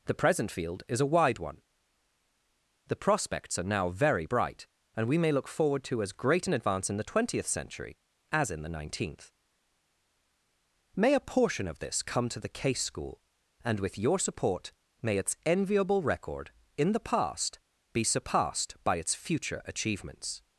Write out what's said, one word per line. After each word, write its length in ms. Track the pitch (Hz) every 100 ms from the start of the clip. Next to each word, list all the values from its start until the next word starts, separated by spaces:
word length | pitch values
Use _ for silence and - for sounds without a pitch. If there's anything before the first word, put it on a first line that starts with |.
The 100 | -
present 340 | 110 151 180 107
field 380 | - 82 92 -
is 140 | 123
a 80 | 139
wide 300 | 170 147 98
one, 220 | 76 76 _ _ _ _ _ _ _ _ _ _ _ _ -
the 100 | 113
prospects 640 | - 202 - 71 - -
are 100 | 90
now 220 | 104 90
very 340 | 92 147 104
bright, 460 | 78 120 80 - - _ _
and 140 | - 113
we 100 | 160
may 140 | 165
look 160 | 143 -
forward 340 | - 151 139
to 180 | - 120
as 100 | 98
great 340 | - 123 175 190
an 60 |
advance 360 | 139 107 95 -
in 100 | 104
the 40 |
twentieth 460 | - 220 240 113 -
century, 480 | - 62 - 57 - _ _ _
as 200 | 156 143
in 100 | 78
the 80 | 78
nineteenth. 640 | 82 76 - 92 69 - _ _ _ _ _ _ _ _ _ _ _ _ _ _ _ _
May 200 | - 233
a 40 | 277
portion 480 | - - 226 - 90
of 120 | 76
this 240 | 73 -
come 260 | - 127 120
to 100 | 113
the 140 | -
Case 300 | - 139 123
School 380 | - - 69 - _ _ _ _
and, 160 | 120 104
with 180 | 95 -
your 220 | 113 185
support, 520 | - - 117 87 - _ _ _
may 160 | 117 101
its 180 | - - 151
enviable 560 | 185 190 202 190 196
record, 480 | 139 87 - 71 71 _ _ -
in 140 | 156
the 80 | 220
past, 580 | - 220 90 - - - _ _ _
be 120 | 117
surpassed 720 | 113 131 - 180 85 - - -
by 140 | - 87
its 180 | 80
future 480 | - - 160 - 80
achievements. 800 | - - 113 101 - - - - _